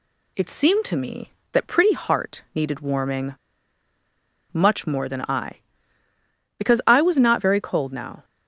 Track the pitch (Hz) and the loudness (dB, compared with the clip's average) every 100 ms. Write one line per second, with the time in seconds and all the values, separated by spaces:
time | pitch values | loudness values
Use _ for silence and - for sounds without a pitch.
0 | _ _ _ - 180 - 302 403 427 151 | _ _ _ -6 -4 2 2 2 0 -4
1 | 127 - - _ _ 156 - - 392 269 | -4 -10 -14 _ _ -4 0 2 2 2
2 | - 147 - - _ - 151 143 143 135 | 0 -2 -2 -12 _ -6 -4 -4 -2 -2
3 | 135 135 135 139 _ _ _ _ _ _ | -2 -4 -6 -10 _ _ _ _ _ _
4 | _ _ _ _ _ 165 190 - - 139 | _ _ _ _ _ 2 2 2 -4 -4
5 | 135 131 - 135 80 - _ _ _ _ | -4 -6 -2 -4 -4 -14 _ _ _ _
6 | _ _ _ _ _ _ - 233 - 247 | _ _ _ _ _ _ 0 2 4 4
7 | 339 302 240 233 190 202 - 165 135 131 | 4 4 2 2 2 0 0 -4 -4 -8
8 | 110 - _ _ | -10 -14 _ _